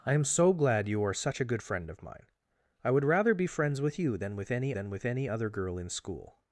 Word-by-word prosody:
I 130 - +2
am 150 +1 +4
so 170 +6 +6
glad 125 - +2
you 105 0 0
are 100 -1 0
such 140 +7 -3
a 135 - 0
good 120 -3 -2
friend 90 -6 -5
of 80 - -14
mine. - - -16 0.6
I 125 - +2
would 140 +2 +4
rather 205 +9 +5
be 185 -2 0
friends 145 -4 -1
with 150 +2 -1
you 140 - 0
than 100 +1 -6
with 100 +2 -8
any 130 +3 -1
than 100 -5 -6
with 100 +4 -9
any 130 +3 -1
other 110 0 -2
girl 95 -4 -5
in 90 0 -9
school.'" - - -9
125 Hz, 265 wpm, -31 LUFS, 100-145 Hz, 0.6 s, so